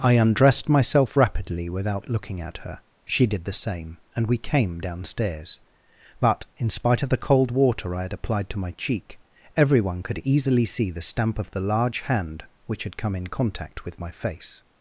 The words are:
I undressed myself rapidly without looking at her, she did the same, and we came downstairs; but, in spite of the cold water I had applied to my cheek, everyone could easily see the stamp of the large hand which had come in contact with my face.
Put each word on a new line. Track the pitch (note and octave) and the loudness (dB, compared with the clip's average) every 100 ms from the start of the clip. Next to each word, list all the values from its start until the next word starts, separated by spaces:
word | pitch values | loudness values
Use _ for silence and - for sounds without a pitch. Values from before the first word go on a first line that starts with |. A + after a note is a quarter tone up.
I | B2+ | 6
undressed | A#2+ A2+ G#2+ C3+ - - | 6 4 6 6 6 4
myself | D3 B2 D3 C3+ C#3 | 4 4 4 4 4
rapidly | B2 - F#2 E2+ F2 | 2 2 -4 -6 -4
without | F2+ G2+ G2+ - | -4 -4 -4 -4
looking | A2+ - F#2+ | -4 -4 -8
at | E2 - | -8 -10
her, | - E2+ _ _ | -12 -14 _ _
she | - - A#2 | -6 2 2
did | G2 F2 | 2 -4
the | |
same, | - - F2 E2 E2 _ | -4 -4 -6 -10 -14 _
and | - A2+ | -4 0
we | A#2+ | 0
came | - D3 G2 E2+ | 2 2 2 -2
downstairs; | F2+ F2 F#2 - G#2+ D#2 D2+ - _ _ _ _ - - | -8 -6 -6 -2 -4 -4 -8 -10 _ _ _ _ -20 0
but, | A#2+ G#2+ - - | 0 0 -6 -4
in | A2+ | -2
spite | - A#2+ A#2+ | 0 2 0
of | B2 | 2
the | B2+ | -2
cold | - C3+ B2+ | 4 4 4
water | B2 C3+ A#2 F2+ | 2 2 2 -4
I | F2+ | -6
had | F#2 | -6
applied | F#2 - G#2+ F#2+ | -6 -2 -2 -2
to | G#2 | -4
my | F2+ | -6
cheek, | - - A2 - - _ _ - | -6 -4 -4 -6 -20 _ _ -6
everyone | - C#3+ C3+ F#2+ F2+ | 2 4 4 2 -4
could | - G2 | -4 -4
easily | C3+ C#3+ C3+ B2 A#2 | 0 2 2 2 2
see | - G2+ | 0 -2
the | E2 | -2
stamp | - - A2+ G#2+ | -2 0 -2 -2
of | G2 | -6
the | F#2+ | -4
large | G2 A2 A#2+ - | 0 0 0 -4
hand | - A#2+ E2 D#2+ - _ - | -2 -2 -2 -10 -16 _ -10
which | A2 | -8
had | G2+ - | -8 -6
come | G#2+ | -4
in | F#2+ | -4
contact | F2+ - A#2 - D2+ - | -6 -2 -2 -2 -12 -10
with | - - | -14 -10
my | E2+ | -12
face. | - G#2+ D#2+ - - _ _ | -6 -8 -6 -12 -12 _ _